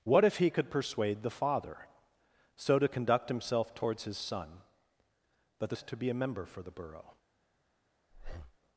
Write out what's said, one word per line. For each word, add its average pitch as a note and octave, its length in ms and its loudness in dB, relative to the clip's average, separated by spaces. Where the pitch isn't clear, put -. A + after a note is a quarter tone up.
What E3 220 8
if G3+ 120 4
he F3 120 6
could D3 220 0
persuade G#2+ 500 0
the A#2 80 -2
father A#2 580 -4
so C#3 240 4
to C#3 80 4
conduct A#2+ 420 2
himself A#2 460 -2
towards A2+ 300 -4
his G#2 120 -6
son, F2 440 -8
that G#2+ 120 -4
the A#2+ 80 -4
to - 220 -10
be B2 140 0
a A#2+ 40 0
member B2+ 300 -2
for - 180 -14
the F2+ 80 -10
borough? D#2+ 420 -14